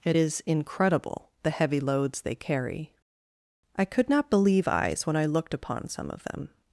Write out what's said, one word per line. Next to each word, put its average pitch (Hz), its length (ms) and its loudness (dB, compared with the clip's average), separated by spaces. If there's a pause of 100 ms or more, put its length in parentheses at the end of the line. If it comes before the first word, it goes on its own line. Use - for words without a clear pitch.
It 165 140 2
is 160 320 2
incredible 160 840 0 (120)
the 156 80 2
heavy 147 300 0
loads 139 400 -2
they - 140 -4
carry. 143 580 -4 (840)
I 190 100 2
could - 240 0
not 285 220 2
believe 196 360 4
eyes - 400 -2
when 156 100 0
I 156 80 2
looked 156 300 -2
upon - 340 -8
some - 220 -10
of - 140 -12
them. - 260 -10 (220)